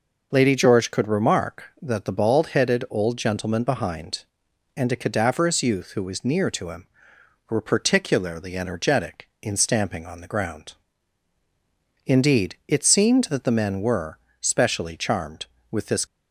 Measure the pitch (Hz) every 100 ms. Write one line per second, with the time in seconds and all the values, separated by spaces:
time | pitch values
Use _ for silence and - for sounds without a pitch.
0 | _ _ _ 135 135 135 131 120 - -
1 | 104 107 120 175 - - - _ 143 107
2 | - 95 107 139 160 151 127 123 110 113
3 | 107 123 117 107 110 113 120 127 95 82
4 | 82 - _ _ _ _ _ - 123 123
5 | - 110 117 - 170 - 127 98 - -
6 | 92 95 120 170 147 - 87 85 - _
7 | - _ _ _ _ 113 - 113 - 190
8 | - 127 90 82 90 90 90 90 - 135
9 | 80 - - _ 110 101 - 113 98 87
10 | 85 85 87 107 92 78 - - _ _
11 | _ _ _ _ _ _ _ _ _ _
12 | - 131 139 131 90 - - 147 - -
13 | 214 254 240 135 - 113 104 98 110 110
14 | 78 - _ _ - - 120 - 85 82
15 | - 107 78 80 - _ _ 110 - 107
16 | - _ _